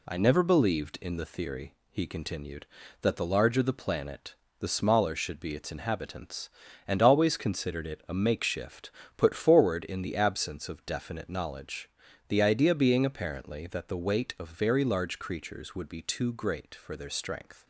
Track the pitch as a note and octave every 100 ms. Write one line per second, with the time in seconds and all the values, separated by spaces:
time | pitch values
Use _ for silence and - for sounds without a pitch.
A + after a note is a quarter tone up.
0 | - F2 G#2+ D#3 F3 F3 G#2+ D#2+ D2 -
1 | F2+ E2+ D#2 - D#2 C#2 C#2 _ _ -
2 | E2+ F2+ D2+ D#2+ C#2+ C#2+ - - - -
3 | G2+ - F2 G2 A2+ B2+ B2+ C3 - D#2+
4 | C#2 C#2 - _ _ _ G2+ - G#2 A2+
5 | F2 D#2+ - D2+ D#2+ D2 - F2 A2+ G#2
6 | - - - - - _ - - - F#2+
7 | A#2+ C#3+ D#3+ - - G2 F#2 E2 D#2+ D#2
8 | - F2+ G#2+ A2+ - - B1 - - -
9 | - - - - - E3 G2+ E2 - F#2+
10 | F#2 - G#2 G2 - D2+ - D#2+ - D#2
11 | - D#2+ - F#2 E2 C2+ - - - _
12 | - - _ G#2 G#2 A2 D#3+ D#3+ C3 B2
13 | C3+ - E2+ C#2 - D2 E2 F2 - F2+
14 | F2 G#2+ B2+ - E2+ E2 G#2+ C3 C3+ F#2+
15 | F2+ - - E2+ - - - F#2 D#2+ E2
16 | - - B2 A#2 G#2 D#2+ - - - D2+
17 | D2 - - E2 - -